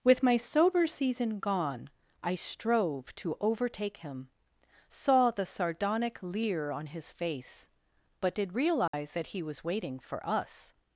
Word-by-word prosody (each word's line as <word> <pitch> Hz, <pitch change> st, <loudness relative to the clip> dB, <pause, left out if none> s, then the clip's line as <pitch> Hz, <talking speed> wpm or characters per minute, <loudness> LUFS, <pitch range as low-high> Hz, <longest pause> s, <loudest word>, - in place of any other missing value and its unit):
With 255 Hz, +1 st, +7 dB
my 250 Hz, -1 st, +7 dB
sober 330 Hz, +8 st, +5 dB
season 250 Hz, -8 st, -1 dB
gone, 170 Hz, -11 st, -1 dB, 0.3 s
I 175 Hz, +1 st, 0 dB
strove 180 Hz, -, 0 dB
to 160 Hz, -3 st, -4 dB
overtake 210 Hz, -2 st, -1 dB
him; 130 Hz, -5 st, -10 dB, 0.6 s
saw 255 Hz, -3 st, +5 dB
the 200 Hz, -3 st, -2 dB
sardonic 200 Hz, +7 st, -1 dB
leer 180 Hz, -5 st, -1 dB
on 150 Hz, +1 st, -5 dB
his 160 Hz, +1 st, -10 dB
face 155 Hz, -7 st, -6 dB, 0.5 s
but 185 Hz, -1 st, 0 dB
did 200 Hz, -4 st, -2 dB
realize 225 Hz, -, +1 dB
that 170 Hz, -2 st, -3 dB
he 185 Hz, -4 st, -5 dB
was 150 Hz, -2 st, -8 dB
waiting 170 Hz, -6 st, -3 dB
for -, -, -8 dB
us. -, -, -3 dB
195 Hz, 140 wpm, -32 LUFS, 160-235 Hz, 0.6 s, With